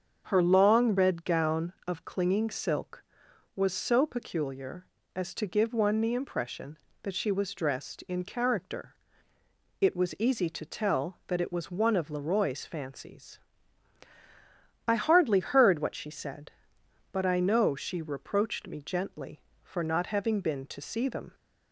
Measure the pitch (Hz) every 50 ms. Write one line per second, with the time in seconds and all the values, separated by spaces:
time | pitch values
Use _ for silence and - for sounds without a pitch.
0 | _ _ _ _ _ - 208 185 175 175 185 190 196 202 220 240 247 233 202 180
1 | 185 185 180 165 - - 170 165 160 156 160 160 165 175 - _ _ - 175 -
2 | _ - - 190 180 180 190 214 220 220 - - - 185 151 147 - _ - -
3 | _ _ _ _ _ - _ _ _ _ _ 196 196 190 - - - - 240 247
4 | 302 311 - 240 - - - 165 147 135 135 135 135 131 143 180 - _ _ _
5 | _ _ _ 190 175 - - - 220 185 - 208 220 220 247 226 208 202 214 220
6 | 220 226 240 247 277 - - - 120 - - - 127 139 156 _ _ _ _ _
7 | - 202 185 - - 214 196 190 202 - - - 160 151 131 135 - - - -
8 | - - 180 180 180 - - 240 240 254 240 185 _ _ - 98 - - _ _
9 | _ _ _ _ _ _ _ _ _ _ _ _ _ _ _ _ 196 185 - 175
10 | 180 170 - - 220 254 247 - 185 160 - - 156 - - - 220 202 165 131
11 | 139 180 - _ _ - 185 170 175 - 175 175 165 - 175 185 220 226 220 185
12 | 147 - 147 147 143 151 185 214 196 147 131 - - - - 156 135 135 135 -
13 | - - - - - - - - _ _ _ _ _ _ _ _ _ _ _ _
14 | - - - - - - - - - - _ _ _ _ _ _ _ - 233 220
15 | - - 320 359 311 240 208 190 - - - 269 247 208 175 147 147 127 - -
16 | - 151 - - - 147 139 147 147 - _ _ _ _ _ _ _ _ _ _
17 | _ _ - 190 185 185 180 180 180 185 214 240 220 160 139 135 - - - 170
18 | 160 156 147 139 _ - - 202 220 214 - - - - 151 151 143 - - 175
19 | 196 - _ 151 143 - 156 _ _ _ _ _ _ - - 175 165 160 160 170
20 | 180 - 220 202 190 226 220 202 175 165 147 135 135 - - - - - - 226
21 | 254 262 - 139 139 - - _ _ _ _ _ _ _